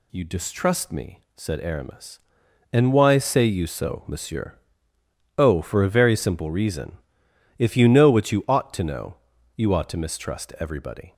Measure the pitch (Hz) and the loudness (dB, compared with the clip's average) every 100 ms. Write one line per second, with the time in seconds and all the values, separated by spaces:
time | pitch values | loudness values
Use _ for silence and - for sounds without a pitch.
0 | _ 92 82 92 - - 180 175 - 76 | _ -10 -8 -8 -8 -4 -2 -2 -6 -8
1 | 60 - _ _ - 80 85 76 64 - | -10 -18 _ _ -8 -6 -6 -8 -10 -16
2 | - - _ _ _ _ _ 120 127 139 | -20 -20 _ _ _ _ _ 0 4 4
3 | 139 139 - 131 117 95 82 - - - | 6 4 2 2 2 0 -4 -4 -8 -8
4 | - 76 - 82 - _ _ _ _ _ | -10 -10 -8 -10 -10 _ _ _ _ _
5 | _ _ _ - 139 87 - 104 98 113 | _ _ _ 2 4 4 0 0 2 4
6 | 123 110 107 85 78 87 107 80 - - | 4 2 -2 -4 -4 -4 -4 -6 -12 -16
7 | _ _ _ _ _ _ 117 127 120 131 | _ _ _ _ _ _ -2 4 6 8
8 | 151 113 - 101 - 135 - - 82 65 | 6 4 0 -4 0 -2 -2 -8 -6 -6
9 | 50 - _ _ _ - 107 87 76 85 | -10 -16 _ _ _ -4 0 0 -2 -8
10 | 80 - - - - - 80 76 64 57 | -8 -8 -10 -10 -14 -12 -10 -8 -10 -14
11 | - | -18